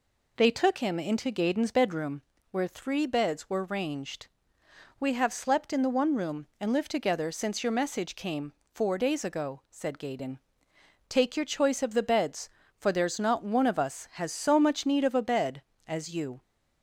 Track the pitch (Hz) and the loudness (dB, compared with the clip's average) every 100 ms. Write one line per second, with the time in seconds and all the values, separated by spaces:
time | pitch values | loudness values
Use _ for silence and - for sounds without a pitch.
0 | _ _ _ - 226 233 381 - 220 170 | _ _ _ 4 4 6 2 2 -2 -2
1 | 165 220 269 208 170 185 226 254 247 160 | 0 -2 -2 0 0 2 2 2 2 0
2 | 151 143 _ _ _ 190 180 - - 277 | -4 -8 _ _ _ -2 -2 -4 -4 -2
3 | 302 240 202 151 - 190 185 196 170 143 | 0 0 0 -2 -4 -4 -2 -4 -4 -6
4 | 135 - - _ _ _ _ - - _ | -8 -14 -18 _ _ _ _ -20 -20 _
5 | 277 247 240 - - 294 - 285 262 254 | -2 2 0 0 0 0 2 0 2 2
6 | 302 262 170 151 147 _ 208 269 311 302 | 2 2 -2 -4 -10 _ 0 0 0 -2
7 | 208 170 160 - 220 202 233 226 285 - | 0 0 -2 -2 -4 -2 -2 0 0 -4
8 | 175 - 190 151 147 _ _ - 208 185 | -6 -8 -6 -6 -8 _ _ -2 0 2
9 | 254 294 185 165 143 135 _ - 160 139 | 0 0 -4 -4 -6 -8 _ -8 -8 -6
10 | 139 131 131 131 _ _ _ _ _ _ | -10 -8 -8 -10 _ _ _ _ _ _
11 | _ 262 254 - 302 - 277 262 247 220 | _ 2 2 0 -6 0 0 2 0 0
12 | 226 233 156 - - _ _ _ 208 175 | 2 2 2 -4 -16 _ _ _ 0 2
13 | 175 - 208 233 208 233 262 165 139 - | 0 0 0 0 0 2 2 2 -2 -4
14 | - - 165 - - 302 302 294 277 285 | -16 -8 -6 -2 4 6 6 4 0 2
15 | 269 247 220 240 139 135 _ _ - 160 | 2 0 0 0 0 -4 _ _ -8 -6
16 | 156 170 143 123 _ _ _ _ | -4 -4 -4 -8 _ _ _ _